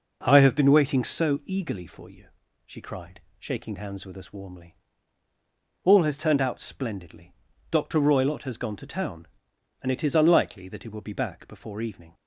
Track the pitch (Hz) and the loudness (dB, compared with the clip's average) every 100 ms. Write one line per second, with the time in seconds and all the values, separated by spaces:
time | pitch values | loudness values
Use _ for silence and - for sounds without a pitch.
0 | _ _ - 143 135 - 139 151 139 131 | _ _ 6 8 8 6 6 6 4 0
1 | - - 160 143 - 190 160 101 87 - | -2 -2 -2 -2 -4 -6 -4 -8 -8 -14
2 | 101 101 104 _ _ _ _ - - 98 | -18 -18 -20 _ _ _ _ -16 -12 -12
3 | 85 - _ _ - 123 - 95 101 98 | -12 -20 _ _ -8 -8 -6 -8 -8 -10
4 | 95 92 90 101 98 90 85 _ _ _ | -10 -14 -12 -12 -12 -14 -18 _ _ _
5 | _ _ _ _ _ _ _ _ 175 202 | _ _ _ _ _ _ _ _ 4 6
6 | 156 143 156 143 131 - - - 120 101 | 4 0 0 2 0 -4 -12 -6 -6 -6
7 | 87 90 87 _ _ _ _ 160 - 156 | -10 -20 -20 _ _ _ _ -2 0 0
8 | 147 139 135 135 139 113 110 104 135 185 | 4 4 2 -2 -8 -6 -6 -6 -8 -6
9 | 170 82 90 _ _ _ _ _ 127 127 | -6 -8 -16 _ _ _ _ _ -4 -2
10 | 151 156 156 165 95 - 92 98 110 107 | 0 4 6 4 2 -8 -12 -10 -10 -10
11 | 107 101 113 85 - 104 117 104 113 98 | -8 -4 -4 -6 -18 -14 -10 -6 -6 -8
12 | 85 _ | -20 _